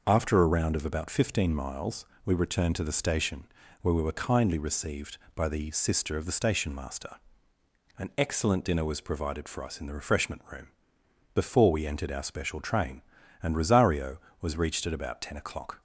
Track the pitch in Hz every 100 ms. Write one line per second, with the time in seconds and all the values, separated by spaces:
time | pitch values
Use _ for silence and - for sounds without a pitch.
0 | - 107 - 98 85 82 80 76 78 80
1 | 78 - 135 - 87 76 67 67 98 -
2 | - _ - 87 85 - 85 82 78 -
3 | - 80 - 71 - _ - - 90 82
4 | 80 - - 123 110 80 73 - 82 73
5 | 73 - - - 78 78 78 - - 101
6 | - 78 82 - 113 95 80 71 64 -
7 | - - - _ _ _ _ _ _ -
8 | 95 - 143 - 110 92 - 85 78 73
9 | - 71 73 71 71 - 65 - 73 76
10 | - 104 - - - - - _ _ _
11 | _ _ _ - - 131 104 78 76 76
12 | 80 69 - - 71 78 - 110 80 67
13 | _ _ - - 85 80 80 120 113 73
14 | 67 67 - _ 85 80 82 - 87 78
15 | 67 - - 73 - 71 64 -